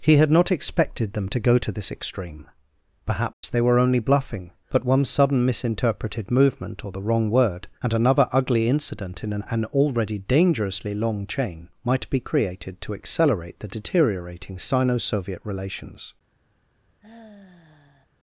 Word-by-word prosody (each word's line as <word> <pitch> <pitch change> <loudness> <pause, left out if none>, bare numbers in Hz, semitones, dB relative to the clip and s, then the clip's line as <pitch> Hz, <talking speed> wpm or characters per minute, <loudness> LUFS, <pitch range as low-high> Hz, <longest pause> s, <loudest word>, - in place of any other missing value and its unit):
He 155 -1 +6
had 150 0 +5
not 175 +4 +5
expected 145 - 0
them 100 -3 -4
to 125 - -1
go 120 +2 +4
to - - -4
this 105 -3 0
extreme. 75 -6 -4 0.6
Perhaps - - -3
they 120 - 0
were 120 0 +4
only 125 0 +3
bluffing 115 -8 -1 0.2
but - - +1
one 130 +2 +3
sudden 140 -2 +3
misinterpreted 115 -3 -1
movement 135 -2 +1
or 100 - -9
the 95 - -8
wrong 110 +1 0
word 105 -8 +1 0.2
and 120 -2 -1
another 125 +4 +3
ugly 125 -3 +1
incident 105 -10 -1
in 105 -1 -5
an 105 0 -5
an 115 -1 -1
already 115 -5 0
dangerously 105 - +1
long 105 -2 -3
chain 95 - -5 0.2
might 130 +1 -1
be 135 - -1
created 95 -4 -3
to 105 - -7
accelerate 105 - +1
the 105 - -9
deteriorating 95 - -2
Sino 130 +4 +2
Soviet 100 -5 -2
relations. 95 -2 -8
115 Hz, 145 wpm, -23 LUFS, 100-130 Hz, 0.6 s, He